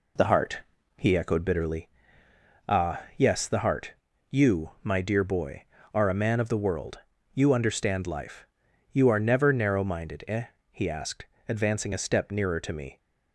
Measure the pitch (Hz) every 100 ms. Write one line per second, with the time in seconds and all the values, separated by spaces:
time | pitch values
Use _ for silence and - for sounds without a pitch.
0 | _ - 95 92 - - - _ _ _
1 | 104 90 - 82 90 87 82 80 - _
2 | _ _ _ _ _ _ - 98 85 -
3 | - - 127 90 - 104 107 71 - _
4 | _ _ _ 131 139 87 78 - 107 95
5 | 92 101 95 92 73 - _ _ - 107
6 | 101 95 107 117 117 110 101 80 60 -
7 | _ _ _ - 143 123 113 - 107 95
8 | 90 76 - - - _ _ _ _ 135
9 | 127 107 110 127 143 131 104 98 98 85
10 | 82 76 - 110 120 _ _ - 90 76
11 | - - - _ - 107 107 107 107 95
12 | - 113 - 101 98 82 - 78 67 -
13 | _ _ _